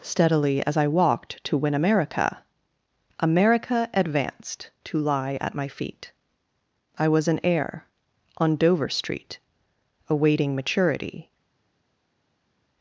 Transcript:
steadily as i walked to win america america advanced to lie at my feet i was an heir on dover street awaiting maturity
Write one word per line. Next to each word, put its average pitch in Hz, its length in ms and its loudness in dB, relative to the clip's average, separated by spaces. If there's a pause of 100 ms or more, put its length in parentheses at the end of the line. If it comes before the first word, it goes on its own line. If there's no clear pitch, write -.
steadily 147 640 2
as 147 120 -2
i 147 100 2
walked 151 560 0
to - 140 -2
win 147 180 0
america 156 680 0 (760)
america 226 760 2
advanced - 760 -4 (140)
to - 120 -6
lie 139 420 -2
at - 140 -6
my 139 140 -4
feet - 440 -10 (840)
i 156 100 0
was 156 200 2
an 165 160 0
heir 165 420 -2 (520)
on 160 180 2
dover 160 340 2
street - 480 -8 (720)
awaiting 151 460 2
maturity 156 760 -2 (1500)